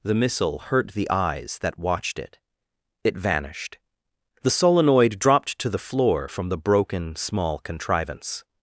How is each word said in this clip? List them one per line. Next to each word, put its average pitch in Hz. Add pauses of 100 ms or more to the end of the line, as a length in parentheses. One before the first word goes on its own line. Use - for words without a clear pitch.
The 107
missile 110
hurt 131
the 104
eyes 85
that -
watched 85
it. - (640)
It 113
vanished. 78 (640)
The 131
solenoid 139
dropped -
to 123
the 98
floor 95
from 92
the 90
broken 90
small 85
contrivance. - (180)